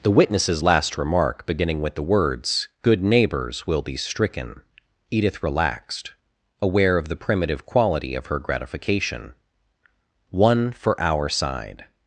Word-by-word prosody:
"The 105 - +3
witness's 95 -5 +4
last 90 -1 +3
remark 85 +4 0
beginning 80 -4 -2
with 75 - -5
the 75 - -5
words 100 +5 +1
'good 110 -5 +4
neighbors' 100 - +2
will - - 0
be 70 -2 -9
stricken." 60 -1 -4 0.5
Edith 105 -3 0
relaxed, - - -3 0.5
aware 95 -2 +4
of 80 - -8
the 85 - -5
primitive 90 - -2
quality 65 0 +1
of 65 - -6
her - - -2
gratification: 100 -1 -4 1.0
one 120 +5 +4
for 120 -3 -1
our 75 -3 0
side. 65 -1 -4
90 Hz, 135 wpm, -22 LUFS, 75-105 Hz, 1.0 s, witness's